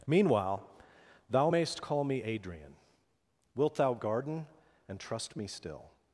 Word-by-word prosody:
Meanwhile, 100 Hz, -, +4 dB, 0.6 s
thou 135 Hz, +5 st, +5 dB
mayst 165 Hz, 0 st, +2 dB
call 145 Hz, -2 st, 0 dB
me 135 Hz, -3 st, -1 dB
Adrian. 90 Hz, -10 st, -7 dB, 0.8 s
Wilt 145 Hz, +4 st, +2 dB
thou 135 Hz, -4 st, +3 dB
garden 135 Hz, +9 st, -3 dB, 0.4 s
and 95 Hz, 0 st, -10 dB
trust 115 Hz, +3 st, -7 dB
me 105 Hz, -, -6 dB
still? -, -, -12 dB
125 Hz, 125 wpm, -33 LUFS, 100-150 Hz, 0.8 s, thou